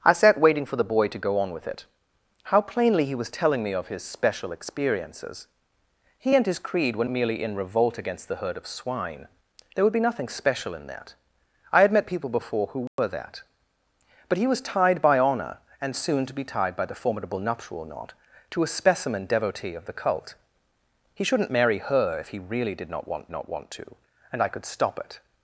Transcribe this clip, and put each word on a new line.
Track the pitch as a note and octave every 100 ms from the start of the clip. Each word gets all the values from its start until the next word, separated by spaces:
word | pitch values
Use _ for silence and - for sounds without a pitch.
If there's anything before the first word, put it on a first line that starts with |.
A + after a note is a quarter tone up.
I | -
sat | F3+ G#3+ G3+
waiting | D#3 D3
for | C#3 B2
the | G#2+
boy | A2 G#2
to | G#2
go | G2+ G2+
on | G2
with | E2 -
it. | - - _ _ _ _ _
How | - G3+
plainly | G#3 - A#3 F#3+
he | C3+
was | C3 A2+
telling | - D#3+ C3+
me | G#2
of | F#2+ -
his | F#2+
"special | - - A#2 - F#2
experiences"! | E2+ - - C#3 G#2 D#2 - - - - _ _ _ _ _ _ _
He | C4
and | C4+ G3+
his | F3
creed | - F3+ C3+ A2
were | A#2+
merely | B2+ A#2 A2+
in | A2
revolt | G2+ F#2+ A2 A#2 A2
against | F#2 F2+ -
the | F#2
herd | F#2 E2+
of | -
swine; | - - B2+ F2 D2 - _ _ - _
there | -
would | G#3
be | A3+ A#3
nothing | A3+ B2
special | - C#3 B2+ G2+
in | E2 C#2+
that; | C2+ - - _ _ _ _ _
I | E3+
had | G3+
met | G#3
people | - F3+ C3+
before | A#2 - A2 G2+
who | C3+
were | B2 - G#2+
that; | D2+ - - - _ _ _ _ _ _ _ _
but | F3+
he | B3+
was | -
tied | - G3 F3+ F3
by | D3 C3+
honor, | C3 B2+ C#2 - _ _
and | C3+ B2
soon | - C#3 C3
to |
be | C3+
tied | C3+ A2+ F#2 F#2
by |
the | F#2
formidable | - B2+ G#2 F#2 F#2+
nuptial | G#2 A#2 - E2+ D#2+
knot, | C#2 A1+ - _ - _
to | -
a | E3
specimen | - F#3+ F3 C#3+ G2+
devotee | F#2+ A2+ G#2+ - G2
of | E2 -
the |
cult. | - C3+ F2+ - - _ _ _ _ _ _ _
He | -
shouldn't | F#3+ B3 G3 B2
marry | A#2+ G2+
her | - C#3 G2 D#2+
if | D#2
he | G#2
really | F2+ A#2+ A#2
did | F2 E2
not | E2 -
want | D#2+ -
not | D#2+ -
want | D#2+ -
to, | - - - _ _ _
and | A#2+
I | G#2
could | - -
stop | - A2+ -
it! | - - _ _